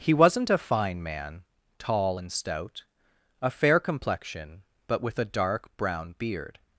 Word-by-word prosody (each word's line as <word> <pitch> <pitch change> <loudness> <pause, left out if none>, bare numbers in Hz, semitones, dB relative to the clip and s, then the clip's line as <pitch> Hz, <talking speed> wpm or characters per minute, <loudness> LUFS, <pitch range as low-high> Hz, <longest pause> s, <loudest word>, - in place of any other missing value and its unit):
He 160 - +4
wasn't 180 +10 +7
a 195 - +6
fine 95 - -1
man, 80 +2 -8 0.3
tall 95 -4 0
and 90 -1 -10
stout, - - -5 0.6
a 130 - +1
fair 150 +5 +6
complexion, 95 - -5 0.3
but 115 - +1
with 120 0 -3
a - - +1
dark 105 +2 -2
brown 85 -3 -4
beard. 110 -7 -6
105 Hz, 150 wpm, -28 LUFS, 90-130 Hz, 0.6 s, wasn't